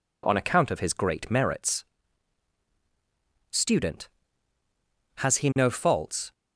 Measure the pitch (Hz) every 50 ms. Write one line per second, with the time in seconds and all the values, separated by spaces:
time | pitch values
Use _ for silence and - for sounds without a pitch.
0 | _ _ _ _ - - 101 98 - - - 180 147 - 95 - 98 85 - -
1 | 104 90 80 - - - 110 127 131 87 71 - - - - - - _ _ _
2 | _ _ _ _ _ _ _ _ _ _ _ _ _ _ _ _ _ _ _ _
3 | _ _ _ _ _ _ _ _ _ _ - - - - 226 170 98 82 - -
4 | - - _ _ _ _ _ _ _ _ _ _ _ _ _ _ _ _ _ _
5 | _ _ _ - - 135 - - - 139 131 139 131 123 - - - 170 135 82
6 | - - - - - - _ _ _ _ _